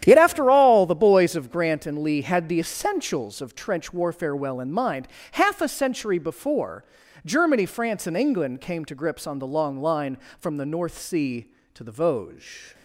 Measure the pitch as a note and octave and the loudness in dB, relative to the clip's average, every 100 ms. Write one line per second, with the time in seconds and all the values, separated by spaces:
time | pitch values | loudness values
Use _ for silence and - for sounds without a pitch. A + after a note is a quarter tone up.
0 | - C#4 E4 - B3+ C#4 C4+ A3 F3 D#3+ | 10 8 8 4 4 8 8 6 4 4
1 | G#3 G3 E3+ E3 B2 E3+ E3 D3+ D#3+ D3 | 6 6 4 0 -6 -2 -2 -2 -4 -4
2 | D3+ D3 C3+ F3+ D#3+ E3+ D#3+ - G#4 F#4+ | -2 -2 0 -2 0 -2 -2 -4 -4 -4
3 | - D#3 G#2+ - C3 - - F3 - F3 | -4 -6 -8 -12 -14 -12 -6 -6 -6 -4
4 | F3 E3 D#3+ C#3+ C#3 B2+ B2+ F#3 B3 C3+ | -4 -4 -6 -4 -6 -6 -6 -4 -4 -6
5 | C3 - - - G4 G4 D#4+ - C4+ A#3+ | -12 -20 -10 0 0 0 -6 -2 -4 -4
6 | G#3+ F3 D#3 - C#4 C#4+ G#2 F2+ _ _ | -4 -2 -4 -6 -4 -4 -4 -10 _ _
7 | _ - D#3 B3+ E4+ B3+ F#3 - A#3 G3+ | _ -20 -4 0 2 2 0 -4 -4 -4
8 | F#3 E3 D4 G#3+ C#3 B2+ - E3+ D3 C#3 | -4 -2 0 0 -4 -6 -8 -8 -8 -6
9 | D#3+ D3 D#3+ C#3+ C3 D3+ D3+ C3+ D#3 D#3 | -6 -6 -10 -8 -4 -4 -4 -2 -2 -2
10 | C#3 B2+ - - F3+ D3 C#3 E3 E3+ - | -4 -10 -16 -10 -8 -6 -6 -4 -6 -8
11 | - E3+ C#3 A#2+ - _ _ _ A2+ A2 | -6 -2 -2 -6 -12 _ _ _ -16 -2
12 | E3+ B2+ F2 - - - - _ | -2 -2 -6 -16 -20 -20 -20 _